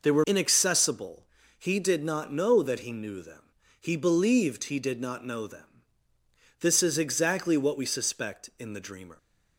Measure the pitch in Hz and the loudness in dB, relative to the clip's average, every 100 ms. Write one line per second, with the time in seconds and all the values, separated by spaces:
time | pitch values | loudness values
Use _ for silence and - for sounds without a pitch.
0 | 151 147 156 196 170 - 185 165 - 113 | 4 4 4 2 2 2 2 2 0 -2
1 | 92 78 _ _ _ _ 180 196 180 170 | -10 -14 _ _ _ _ -2 0 2 0
2 | 156 151 - 143 202 240 - 120 120 113 | 0 -4 -4 -2 4 4 4 -4 -6 -8
3 | 107 95 80 - _ _ _ _ - 165 | -8 -10 -12 -20 _ _ _ _ -4 0
4 | 175 170 208 254 165 113 - 139 131 120 | 2 4 4 4 2 -2 -6 -4 -4 -4
5 | 127 123 123 117 104 85 - _ _ _ | -6 -8 -8 -8 -8 -12 -20 _ _ _
6 | _ _ _ _ _ _ 170 170 180 147 | _ _ _ _ _ _ 2 4 2 0
7 | 151 117 165 185 175 156 135 139 127 - | -2 0 0 0 0 2 2 -2 -4 -4
8 | - - 110 - - _ 117 101 95 92 | -4 -4 -8 -8 -20 _ -12 -12 -12 -16
9 | 90 80 _ _ _ | -16 -20 _ _ _